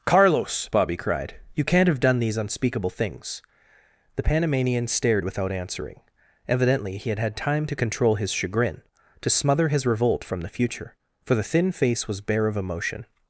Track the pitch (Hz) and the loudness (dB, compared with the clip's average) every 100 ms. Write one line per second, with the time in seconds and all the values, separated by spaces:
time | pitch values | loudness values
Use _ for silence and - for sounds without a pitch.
0 | - 185 196 143 101 - - 107 85 87 | 4 6 6 4 -2 -8 0 2 2 -2
1 | - 80 69 - - - 143 180 180 131 | -2 -2 -4 -12 -8 -4 2 4 4 4
2 | 131 127 113 110 104 - 127 117 92 - | 2 2 0 -2 -4 -2 -2 0 -4 -2
3 | 107 62 - - _ _ _ _ _ _ | -6 -6 -12 -14 _ _ _ _ _ _
4 | _ - - 156 165 135 127 123 117 - | _ -2 2 2 2 2 2 0 -2 0
5 | 120 104 90 - 95 95 87 - 65 - | 2 2 0 -4 -4 -4 -6 -8 -10 -12
6 | _ _ _ _ - 123 127 135 104 98 | _ _ _ _ -4 2 2 2 -2 -6
7 | 117 104 113 107 - 151 151 - 113 - | -4 -2 -2 -2 -2 -2 -2 -2 -2 2
8 | 120 104 101 - 92 104 117 - _ _ | 2 2 -2 -4 -2 0 -2 -4 _ _
9 | _ _ - - 143 143 160 143 127 110 | _ _ -2 0 2 2 2 0 0 2
10 | 123 101 - 90 85 - 120 - - _ | 2 2 -2 -6 -6 -2 -2 -2 -14 _
11 | _ _ - 117 104 165 190 - 127 117 | _ _ -2 -2 2 0 0 0 0 0
12 | - 98 101 107 110 104 92 85 - - | -4 -6 -2 0 0 -2 -4 -4 -6 -8
13 | 117 _ | -14 _